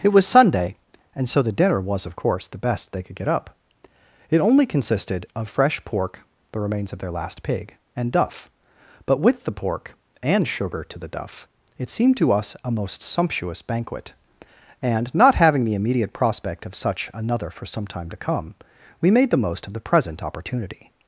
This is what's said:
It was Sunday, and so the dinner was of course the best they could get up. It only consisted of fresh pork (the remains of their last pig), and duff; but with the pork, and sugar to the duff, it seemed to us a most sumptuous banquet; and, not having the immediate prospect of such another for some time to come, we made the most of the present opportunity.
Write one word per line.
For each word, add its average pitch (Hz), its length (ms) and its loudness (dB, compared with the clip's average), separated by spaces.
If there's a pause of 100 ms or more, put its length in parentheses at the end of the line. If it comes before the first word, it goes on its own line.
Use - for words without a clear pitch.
It 202 100 4
was 196 120 8
Sunday, 117 520 4 (380)
and 131 140 -2
so 139 140 2
the 117 80 0
dinner 139 280 2
was 95 280 -2
of - 80 -10
course 95 320 -2
the - 100 -14
best 117 340 -2
they 92 120 -6
could 98 120 -14
get 98 120 -6
up. 156 240 -2 (800)
It 160 100 4
only 254 240 6
consisted 101 680 -2
of 113 120 -6
fresh - 380 0
pork - 380 -4 (320)
(the 110 80 -4
remains 104 320 -4
of 92 60 -10
their 92 120 -6
last 85 320 -8
pig), 110 320 -6 (220)
and 120 160 -4
duff; - 360 -2 (580)
but 135 120 2
with 190 240 2
the - 80 -2
pork, - 480 -6 (240)
and 165 240 2
sugar 87 380 -4
to - 160 -14
the 85 80 -10
duff, - 400 -12 (280)
it 127 140 -6
seemed 254 280 4
to 139 120 4
us 104 320 0
a 123 80 -4
most 107 320 -2
sumptuous - 580 -2
banquet; - 520 -8 (680)
and, 120 320 -2
not 240 220 6
having 147 300 4
the 110 100 2
immediate 110 380 0
prospect 101 520 -2
of 92 120 -10
such - 360 -4
another 110 380 -4
for - 140 -14
some 104 220 -6
time 85 220 -8
to 87 80 -12
come, - 380 -6 (460)
we 180 100 4
made 247 200 4
the 127 140 2
most 85 220 -4
of 101 60 -12
the 113 80 -8
present 90 420 0
opportunity. 98 680 -8 (140)